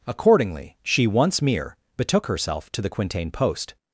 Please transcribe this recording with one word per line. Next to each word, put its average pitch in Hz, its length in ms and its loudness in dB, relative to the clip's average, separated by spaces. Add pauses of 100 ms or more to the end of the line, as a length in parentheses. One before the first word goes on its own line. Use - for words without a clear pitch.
Accordingly 117 760 2
she - 240 2
once 123 340 2
mere 104 340 -2 (220)
betook 190 300 0
herself 80 460 -4
to - 80 -6
the 98 80 -4
quintain 87 440 -4
post. - 440 -4 (180)